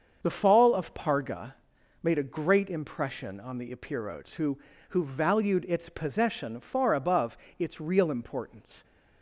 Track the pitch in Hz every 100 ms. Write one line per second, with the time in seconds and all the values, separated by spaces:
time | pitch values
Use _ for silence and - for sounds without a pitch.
0 | _ _ 175 - 202 214 240 214 - -
1 | 160 143 131 90 113 - _ _ _ _
2 | 165 151 135 160 156 196 190 165 147 -
3 | 139 - 113 98 120 127 123 123 - 135
4 | 104 78 - - 151 139 - - - 180
5 | 143 131 156 214 208 185 - 170 - -
6 | 156 160 226 - 120 117 - 262 254 147
7 | 143 180 117 - - - 165 - 156 185
8 | 170 123 117 135 110 107 - - _ _
9 | _ _